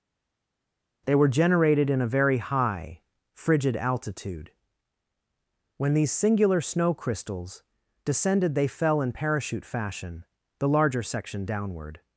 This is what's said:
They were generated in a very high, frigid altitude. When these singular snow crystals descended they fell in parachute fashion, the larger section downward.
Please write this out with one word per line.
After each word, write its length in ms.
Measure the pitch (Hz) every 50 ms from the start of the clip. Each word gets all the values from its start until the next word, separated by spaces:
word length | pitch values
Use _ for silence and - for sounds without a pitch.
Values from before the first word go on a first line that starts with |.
| _ _ _ _ _ _ _ _ _ _ _ _ _ _ _ _ _ _ _ _ _
They 100 | - 143
were 140 | 143 147 139
generated 600 | 120 143 165 175 180 170 160 156 151 143 147 135
in 100 | 139 131
a 60 | 127
very 320 | 113 117 135 139 139 131 120
high, 600 | - - 139 135 127 113 101 87 80 76 85 - _ _ _ _ _ _ _
frigid 420 | - - - 160 147 131 139 113
altitude. 720 | 85 95 127 131 120 - 107 95 - - 104 90 78 78 - _ _ _ _ _ _ _ _ _ _ _ _ _ _ _ _ _ _ _ _ _ _ _ _ _
When 160 | _ 139 143
these 200 | 147 151 151 135
singular 480 | - - - 214 226 202 214 196 190 175
snow 340 | 139 - - 170 170 175 160
crystals 680 | - - 127 113 - - - 101 90 87 92 - - _ _ _ _ _ _ _ _ _
descended 500 | 147 139 - - 190 196 202 185 170 135
they 140 | 143 143 135
fell 320 | - - 170 156 156 151
in 100 | 139 123
parachute 540 | 117 - 156 151 151 147 - - 120 101 -
fashion, 600 | - - 120 107 101 92 - - 90 85 87 - _ _ _ _ _ _ _
the 100 | 139 143
larger 340 | 147 151 156 147 127 123 107
section 420 | - - 113 - - - 101 98
downward. 580 | 92 107 101 101 98 90 80 78 76 78 - _ _ _